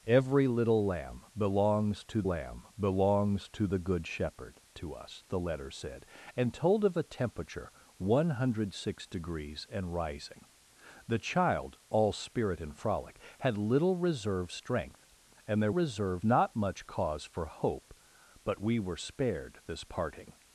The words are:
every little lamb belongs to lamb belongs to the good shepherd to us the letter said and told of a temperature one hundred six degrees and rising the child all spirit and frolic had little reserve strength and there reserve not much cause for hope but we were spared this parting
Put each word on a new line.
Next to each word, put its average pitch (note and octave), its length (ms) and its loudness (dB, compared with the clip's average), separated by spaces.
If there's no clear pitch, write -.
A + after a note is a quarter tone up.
every C3 400 6
little A#2 360 6
lamb D2 420 -2
belongs G#2 680 4
to G#2+ 180 -2
lamb C#2 440 -4
belongs G2+ 720 4
to G#2 180 0
the F#2+ 100 0
good F2 300 -2
shepherd - 520 -8
to - 180 -10
us - 320 -16
the F#2 140 -4
letter D#2 280 -4
said - 380 -12
and B2 180 0
told G3+ 300 2
of F#3 120 2
a D#3+ 60 0
temperature - 720 -6
one C3 340 2
hundred A2 420 0
six - 360 -6
degrees D#2 640 -8
and F2+ 220 -6
rising D#2+ 540 -6
the A#2 100 0
child G2 600 0
all G#2+ 240 4
spirit F#2+ 480 -2
and D2+ 160 -8
frolic F#2 420 -4
had A2 180 0
little C#3+ 380 2
reserve G#2+ 560 -2
strength - 520 -6
and G#2+ 120 2
there G#2 120 4
reserve G#2 560 0
not C3 320 4
much G2+ 320 -2
cause D#2+ 380 -2
for E2 220 -6
hope - 460 -4
but G2 180 -2
we A2+ 180 0
were F#2 200 -4
spared D#2+ 680 -4
this D#2+ 180 -8
parting - 520 -8